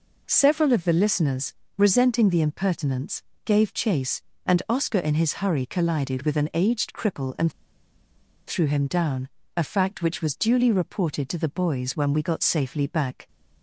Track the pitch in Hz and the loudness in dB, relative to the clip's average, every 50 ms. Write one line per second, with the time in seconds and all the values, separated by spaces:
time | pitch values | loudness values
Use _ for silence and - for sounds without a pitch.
0 | _ _ _ _ _ - - - - 277 311 - 311 277 254 190 - 180 160 170 | _ _ _ _ _ -4 0 4 4 4 4 4 2 2 2 2 2 2 2 2
1 | 196 214 - - 165 143 131 131 - - _ - - - _ - 202 202 185 247 | 2 2 2 0 0 0 0 -2 -6 -8 _ -16 -20 -16 _ 2 2 4 4 4
2 | 247 254 226 - 220 196 170 170 156 151 - - 196 196 175 - - 139 131 127 | 2 2 2 4 2 4 4 2 2 0 0 0 -2 -2 0 0 -2 -2 -2 -2
3 | 135 - - - _ - - _ _ - 208 208 220 - _ - - 226 180 139 | -4 -8 -10 -14 _ -20 -20 _ _ 2 2 2 2 2 _ -4 -2 0 0 0
4 | 131 - - - _ - - - _ - 180 170 - - 233 277 - - - 190 | 0 -4 -6 -8 _ -18 -20 -8 _ 2 2 2 2 0 -2 -2 -2 -2 -2 -2
5 | - 156 147 156 165 151 - - 196 196 165 139 127 _ - 180 170 165 165 151 | 0 0 0 2 0 0 -2 -2 -2 0 0 0 -2 _ -2 0 0 0 0 0
6 | 139 135 131 131 135 151 143 151 147 - - 165 180 220 240 - - - - - | 0 -2 -2 -2 -2 0 0 0 -2 0 0 0 2 2 0 -2 -4 -8 -8 -4
7 | - 208 - - 135 131 - - 170 160 - _ _ _ _ _ _ _ _ _ | -4 -4 -2 -2 -6 -6 -2 0 -2 -2 -2 _ _ _ _ _ _ _ _ _
8 | _ _ _ _ _ _ _ _ _ - - - 165 139 147 143 139 135 - 175 | _ _ _ _ _ _ _ _ _ -8 -2 -2 0 0 0 0 -2 0 0 -2
9 | 170 151 135 131 131 - - - - _ _ 175 160 - - 202 185 190 - - | 0 0 -2 -4 -6 -8 -12 -20 -20 _ _ -4 -4 -2 0 -2 -2 -2 -2 -2
10 | 170 165 - - 160 151 - _ - 220 247 254 247 240 208 190 170 _ - - | -4 -4 -2 -2 -4 -4 -4 _ 0 0 2 4 4 2 2 2 0 _ -2 -2
11 | 185 156 - - 135 - 180 160 160 147 _ - 180 170 143 127 127 127 - 147 | -2 -2 -2 -4 -4 -4 -2 -4 -4 -2 _ -2 -2 0 0 -2 -4 -4 -2 -2
12 | 147 143 143 151 156 - 165 - - - - 160 135 127 - 147 143 - - 160 | 0 0 0 0 0 -2 -4 -2 -2 -2 0 0 -2 -2 -2 -4 -4 0 0 -2
13 | 139 127 - _ - _ _ _ _ _ _ _ | -2 -2 -6 _ -20 _ _ _ _ _ _ _